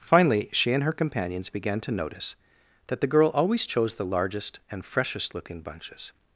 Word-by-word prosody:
Finally 165 -12 +5
she 120 - +4
and 140 +1 +2
her 155 - +1
companions 95 - -3
began 105 +1 -3
to 110 - -6
notice - - -4 0.5
that - - -4
the 140 - +1
girl 155 +3 +6
always 180 +11 +2
chose 115 -1 0
the 100 - -5
largest 95 +3 -3
and - - -9
freshest - - -2
looking 85 -2 -10
bunches. 80 +1 -12
110 Hz, 180 wpm, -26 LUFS, 95-155 Hz, 0.5 s, girl